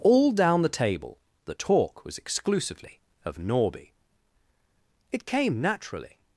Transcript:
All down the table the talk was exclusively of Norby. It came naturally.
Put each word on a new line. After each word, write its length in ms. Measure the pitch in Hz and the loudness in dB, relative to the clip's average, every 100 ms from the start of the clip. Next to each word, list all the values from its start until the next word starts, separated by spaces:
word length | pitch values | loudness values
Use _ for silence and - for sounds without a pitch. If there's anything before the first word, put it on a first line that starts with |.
All 300 | 202 254 285 | 6 6 4
down 320 | 202 170 175 | 4 4 4
the 60 | 160 | 0
table 500 | - 113 90 - - _ _ | 0 -2 -2 -8 -18 _ _
the 80 | - | -14
talk 540 | - - 185 87 - | -10 2 2 2 -6
was 120 | 76 - | -16 -16
exclusively 840 | - - - 202 - - - - _ _ - | -10 -6 -2 -2 -4 -12 -18 -20 _ _ -12
of 120 | 85 | -8
Norby. 560 | 90 127 104 65 73 _ _ _ _ _ _ _ _ _ _ _ _ | -2 0 0 -2 -20 _ _ _ _ _ _ _ _ _ _ _ _
It 160 | 247 - | -8 -2
came 340 | 262 262 117 | -2 0 0
naturally. 600 | 165 214 - 85 58 _ _ | -2 -4 -8 -12 -12 _ _